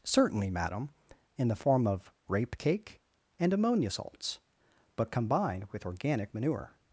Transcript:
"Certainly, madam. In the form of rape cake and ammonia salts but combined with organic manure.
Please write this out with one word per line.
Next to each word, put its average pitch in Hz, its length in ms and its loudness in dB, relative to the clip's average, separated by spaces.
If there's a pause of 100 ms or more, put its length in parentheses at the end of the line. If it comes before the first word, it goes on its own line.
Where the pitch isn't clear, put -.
"Certainly, 104 480 2
madam. 95 380 -2 (480)
In 123 100 2
the 110 80 2
form 131 320 4
of 95 240 -2 (160)
rape 104 300 -2
cake - 440 -2 (380)
and 180 140 2
ammonia 208 360 2
salts - 520 -8 (600)
but 117 140 0
combined 117 580 0
with - 140 -10
organic 104 500 -2
manure. 120 380 -2 (200)